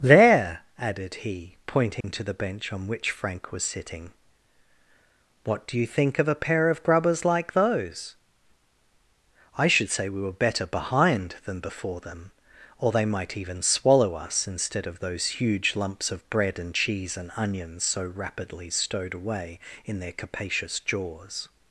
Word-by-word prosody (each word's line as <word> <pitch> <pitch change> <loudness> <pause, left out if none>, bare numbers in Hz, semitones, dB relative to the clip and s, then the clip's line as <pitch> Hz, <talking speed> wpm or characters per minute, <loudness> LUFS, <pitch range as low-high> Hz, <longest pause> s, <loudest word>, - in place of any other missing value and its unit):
There!" 145 - +9 0.2
added 100 -6 -5
he, 90 -4 -9
pointing 115 -7 0
to - - -6
the 100 - -5
bench 100 +2 -6
on 95 -1 -7
which 115 +1 -1
Frank 95 -2 -7
was - - -5
sitting; 85 +2 -6 1.3
"what - - -3
do - - -4
you 120 - +2
think 140 +4 +1
of 160 -2 +3
a 150 -1 +1
pair 165 0 +4
of 160 0 -2
grubbers 165 0 +4
like 170 -1 +1
those? 185 - +1 1.4
I - - +5
should - - +5
say 95 - 0
we 100 0 -6
were 95 -1 0
better - - 0
behind 90 -2 +2
than 95 -3 -7
before 90 0 -8
them, 85 +2 -15 0.5
or 115 - +2
they 110 -1 +2
might 100 -3 -3
even 90 -2 -8
swallow 130 -4 +6
us 80 +6 -1
instead 95 -3 -3
of 85 - -11
those 90 -2 -2
huge 105 -6 +2
lumps 100 -1 -2
of 95 -2 -9
bread 100 -4 +1
and 85 -1 -9
cheese 95 -4 0
and 90 -2 -10
onions 90 -6 -4
so 95 - +1
rapidly 90 -2 -9
stowed 90 +1 -1
away 90 -2 -7 0.3
in 105 -3 -6
their 90 -1 -9
capacious - - -4
jaws." 90 -6 -5
95 Hz, 160 wpm, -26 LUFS, 90-115 Hz, 1.4 s, There